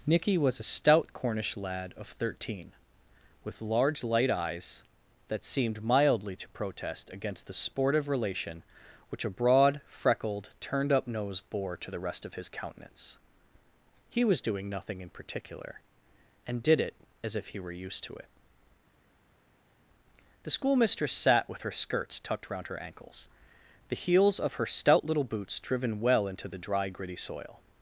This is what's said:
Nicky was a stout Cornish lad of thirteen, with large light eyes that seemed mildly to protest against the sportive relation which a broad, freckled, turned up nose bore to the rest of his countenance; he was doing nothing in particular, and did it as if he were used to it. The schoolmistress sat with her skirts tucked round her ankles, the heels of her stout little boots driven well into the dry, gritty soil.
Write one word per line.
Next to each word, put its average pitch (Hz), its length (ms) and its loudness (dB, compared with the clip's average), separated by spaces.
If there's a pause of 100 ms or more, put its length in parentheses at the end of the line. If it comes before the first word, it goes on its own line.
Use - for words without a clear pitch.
Nicky 170 280 4
was 143 240 2
a 113 40 -4
stout - 500 4
Cornish 110 420 -2
lad 92 400 -6
of 104 120 -12
thirteen, 101 640 -6 (720)
with - 180 -10
large 120 420 2
light 117 280 4
eyes 85 500 -2 (480)
that 107 160 -4
seemed 110 380 0
mildly 117 540 4
to - 120 -12
protest - 640 -6
against 98 320 -6
the - 80 -10
sportive 143 560 0
relation 98 540 -4 (460)
which - 140 -6
a 110 60 -2
broad, 135 580 4
freckled, 107 640 0 (100)
turned 139 320 -2
up 135 160 2
nose 104 440 -4
bore 95 260 -2
to - 140 -10
the 92 80 -4
rest 87 260 -4
of 95 80 -10
his 90 160 -6
countenance; - 680 -12 (920)
he 240 140 0
was 202 180 4
doing 101 280 -2
nothing 95 320 -6
in 90 80 -10
particular, - 680 -10 (720)
and 120 160 -4
did 147 180 6
it 87 140 -4 (280)
as 107 120 -4
if 104 120 -4
he - 120 -8
were 90 120 -8
used 90 320 -6
to - 100 -10
it. - 120 -12 (2250)
The 156 60 -6
schoolmistress 247 640 2
sat - 360 4
with - 140 -10
her 104 100 -4
skirts - 480 -2
tucked - 280 -6
round 92 200 -8
her 85 120 -6
ankles, - 480 -12 (600)
the - 80 -2
heels 196 420 4
of - 160 -2
her 117 120 -2
stout - 380 6
little 151 200 0
boots 107 340 -4
driven 123 400 -2
well 110 300 4
into 95 180 -8
the 95 120 -8
dry, 98 320 -2
gritty 92 260 -8
soil. - 460 -6 (180)